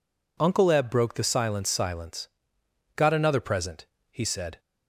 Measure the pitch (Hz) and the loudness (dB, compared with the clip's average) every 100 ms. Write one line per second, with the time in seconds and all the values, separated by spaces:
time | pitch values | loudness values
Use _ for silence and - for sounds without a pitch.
0 | _ _ _ _ 160 185 185 151 123 120 | _ _ _ _ 0 4 4 4 2 0
1 | 117 - 113 131 113 101 95 - 95 85 | 0 -2 -2 0 -2 -2 -4 -2 -2 -4
2 | 82 - - _ _ _ _ _ _ - | -10 -14 -16 _ _ _ _ _ _ 0
3 | 151 156 156 139 - 98 87 82 - _ | 2 4 2 0 -2 -4 -4 -12 -20 _
4 | _ - 113 - 85 80 _ _ | _ -8 -6 -6 -8 -12 _ _